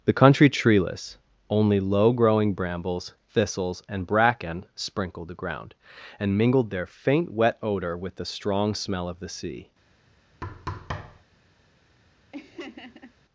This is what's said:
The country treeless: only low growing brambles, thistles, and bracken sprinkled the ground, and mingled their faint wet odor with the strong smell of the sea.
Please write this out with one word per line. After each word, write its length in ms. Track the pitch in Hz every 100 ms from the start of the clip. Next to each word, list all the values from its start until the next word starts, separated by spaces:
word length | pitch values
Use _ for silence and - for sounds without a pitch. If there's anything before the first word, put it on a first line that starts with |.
The 80 | -
country 360 | - 135 139 147
treeless: 680 | - 120 104 85 82 - - _ _ _
only 320 | 107 107 101
low 320 | 95 101 110
growing 440 | 123 113 110 104
brambles, 580 | 90 90 87 90 90 - _ _
thistles, 500 | 113 101 - 92 90 -
and 200 | 98 87
bracken 580 | 104 117 120 85 85 -
sprinkled 540 | - - - - - 82
the 80 |
ground, 400 | 87 87 71 - - - - - -
and 160 | 101
mingled 360 | 101 120 131 107
their 160 | 95 85
faint 440 | - - 147 -
wet 280 | 107 113 -
odor 340 | 110 98 87
with 200 | 87 92
the 100 | -
strong 480 | 87 - 104 98 104
smell 340 | 104 - 92 87
of 120 | 87
the 100 | 90
sea. 400 | - 90 62 - _ _ _ _ _ _ _ - - - - - - - - _ _ _ _ _ _ _ _ _ _ _ 285 - - 277 254 240 254 254 _ _